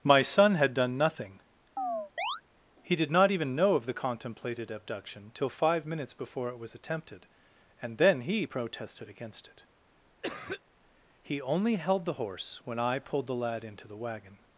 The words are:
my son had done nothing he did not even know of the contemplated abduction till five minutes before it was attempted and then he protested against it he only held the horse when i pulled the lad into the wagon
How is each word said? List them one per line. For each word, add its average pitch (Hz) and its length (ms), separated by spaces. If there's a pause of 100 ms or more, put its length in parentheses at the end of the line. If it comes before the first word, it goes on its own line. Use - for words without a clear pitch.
my 139 200
son 202 320
had 143 180
done 123 240
nothing 117 440 (1400)
he 175 140
did 151 120
not 185 220
even 151 240
know 185 200
of 123 100
the 123 80
contemplated 120 760
abduction 104 640
till 139 140
five 160 380
minutes 156 280
before 127 360
it 123 100
was 113 160
attempted 135 520 (540)
and 117 160
then 156 240
he 175 240
protested 120 640
against 104 420
it - 160 (1600)
he 143 180
only 185 360
held 180 280
the 165 160
horse 98 460
when 117 120
i 123 220
pulled 135 280
the 127 80
lad 117 280
into 107 240
the 104 100
wagon 107 420 (180)